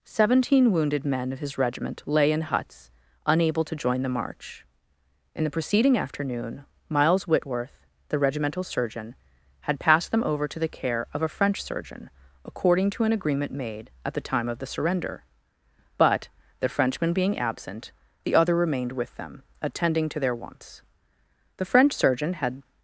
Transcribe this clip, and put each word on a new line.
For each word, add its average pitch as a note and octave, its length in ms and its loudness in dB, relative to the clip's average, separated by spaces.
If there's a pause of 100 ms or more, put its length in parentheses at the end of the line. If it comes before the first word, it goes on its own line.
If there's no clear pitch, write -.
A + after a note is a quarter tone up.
Seventeen B3 680 4
wounded D3 340 2
men C3 260 0
of C3 80 -8
his C#3+ 180 -6
regiment B2+ 480 -2
lay D3+ 260 4
in D#3 100 0
huts, - 480 -4 (360)
unable D#3+ 380 2
to D3+ 120 -4
join B2+ 260 0
the C3 80 -2
march. - 560 -8 (680)
In - 80 -2
the D3+ 80 0
preceding A3+ 440 2
afternoon C3+ 720 -6 (240)
Miles D#3 380 4
Whitworth, C3 580 -2 (240)
the - 80 0
regimental D3 460 0
surgeon, A#2 520 -4 (460)
had D3 180 -2
passed E3 320 4
them A3+ 140 0
over D3 240 -2
to - 100 -10
the D#3 120 -2
care A#2+ 420 -4
of D3 100 -4
a D#3+ 60 0
French G3+ 340 -2
surgeon, - 480 -10 (360)
according F#3 460 2
to - 120 -4
an A3 80 2
agreement C#3+ 400 -2
made A2+ 380 -8 (140)
at - 100 -4
the C#3 80 -4
time A#2+ 260 -2
of A#2+ 100 -4
the C#3 80 -6
surrender; D#3 600 -4 (720)
but, B2 320 4 (300)
the B2+ 100 0
Frenchman C3+ 420 0
being F#3 260 0
absent, A2+ 540 -6 (320)
the - 100 -2
other E3 220 4
remained C3+ 380 -2
with B2 240 -6
them E2 240 -12 (180)
attending D#3 480 -2
to D3+ 120 -6
their B2+ 140 0
wants. - 480 -14 (760)
The F#3 80 -2
French C4+ 260 6
surgeon D3 420 0
had C3+ 280 -4 (220)